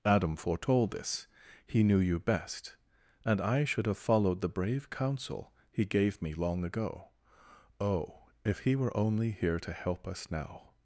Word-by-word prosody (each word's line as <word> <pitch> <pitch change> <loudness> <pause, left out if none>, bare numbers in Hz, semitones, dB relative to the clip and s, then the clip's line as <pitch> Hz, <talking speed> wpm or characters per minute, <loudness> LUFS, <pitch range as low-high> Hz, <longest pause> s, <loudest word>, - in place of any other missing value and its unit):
"Adam 100 -6 +5
foretold 100 - +2
this. - - -4 0.4
He 110 - +3
knew 100 -2 +6
you 90 -2 +2
best, - - -2 0.5
and 110 -3 +3
I 125 +9 +2
should 110 -5 0
have 100 -2 0
followed 100 -5 +3
the 90 - 0
brave 110 +11 -2
counsel 135 0 -4 0.2
he 110 - +1
gave 100 0 +2
me 80 -2 -4
long 85 +2 -1
ago. 100 +5 -4 0.7
Oh, 100 -5 -2 0.2
if 100 - 0
he 130 0 +3
were 130 -3 0
only 110 +2 +2
here 90 -5 0
to - - -7
help 90 0 -4
us 95 +2 -8
now!" 75 -5 -8
100 Hz, 165 wpm, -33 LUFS, 90-110 Hz, 0.7 s, knew